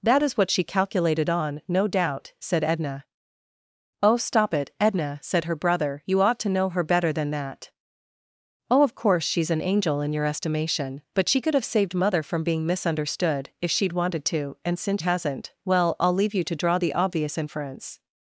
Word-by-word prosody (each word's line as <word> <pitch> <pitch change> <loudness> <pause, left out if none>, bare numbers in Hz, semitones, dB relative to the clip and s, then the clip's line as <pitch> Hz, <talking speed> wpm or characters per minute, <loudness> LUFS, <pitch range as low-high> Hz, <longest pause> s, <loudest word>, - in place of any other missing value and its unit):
"That 260 +5 +5
is 285 -3 0
what 195 -3 +3
she 180 - +3
calculated 170 -4 +1
on, 155 -3 -1
no 190 +3 +2
doubt!" 180 -8 -2
said 165 -4 -1
Edna. 150 -4 -2 1.0
"Oh, 215 +3 +6
stop 220 -3 +1
it, 145 -4 -2
Edna!" 170 -9 +1
said 175 +2 0
her 170 +1 -2
brother, 150 -4 0
"you 190 0 +3
ought 230 +5 +3
to 200 -3 -1
know 190 0 +1
her 175 -1 -1
better 170 -1 +2
than 150 -1 -2
that!" 145 -2 -6 1.0
"Oh, 260 +3 +6
of 285 -5 +3
course 190 -7 +2
she's 165 +2 0
an 160 -1 +1
angel 185 -6 +1
in 145 +1 -2
your 150 0 -1
estimation! 150 -2 -2
But 190 -3 +2
she 265 - +4
could 315 +2 -1
have 275 -5 +2
saved 200 -5 0
mother 180 -3 +1
from 160 +2 -3
being 160 -1 -1
misunderstood 160 -4 -1
if 175 -2 -2
she'd 190 -4 +2
wanted 175 -3 -2
to 145 -4 -1
and 175 0 -2
since 200 -3 -2
hasn't 175 -6 -2
well, 180 -3 +2
I'll 180 +1 +3
leave 205 +3 +1
you 185 - +1
to 170 0 -4
draw 175 +3 +1
the 175 - 0
obvious 165 -4 -1
inference!" 150 -3 -7
175 Hz, 195 wpm, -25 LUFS, 155-190 Hz, 1.0 s, Oh